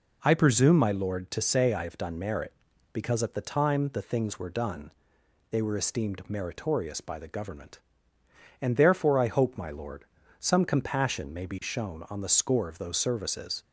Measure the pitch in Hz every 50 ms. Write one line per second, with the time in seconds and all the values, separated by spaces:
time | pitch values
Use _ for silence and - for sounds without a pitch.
0 | _ _ _ _ - 147 165 160 165 143 113 104 127 147 175 160 123 107 101 98
1 | 98 92 92 92 92 - - 110 - - - 131 127 127 107 85 85 85 - -
2 | 98 87 82 82 92 104 107 85 - - _ _ _ _ _ _ _ _ _ 113
3 | - - 120 110 117 107 - 104 - - - 143 147 151 143 143 143 139 - 107
4 | - - - 117 113 104 - - 92 90 85 117 117 113 85 76 73 73 _ _
5 | _ _ _ _ _ _ _ _ _ _ - 113 110 107 104 101 - - - 123
6 | 110 104 95 92 - - 104 104 92 87 82 - - 156 156 120 87 78 76 -
7 | - - 80 80 80 78 - 107 104 101 80 71 69 - - _ _ _ _ _
8 | _ _ _ _ _ _ _ - - - - _ - 123 120 123 147 175 185 -
9 | - 151 139 131 123 113 - 139 131 - - - 87 78 73 73 71 71 71 71
10 | - _ _ _ _ _ - _ - - 180 185 185 - - 90 - - - 135
11 | 135 123 - - 78 69 78 87 92 87 95 92 - - - 120 110 98 82 78
12 | - - 104 101 98 92 - - - - 131 120 95 82 80 - 92 87 82 -
13 | - 131 123 107 92 78 - - - - - - _ _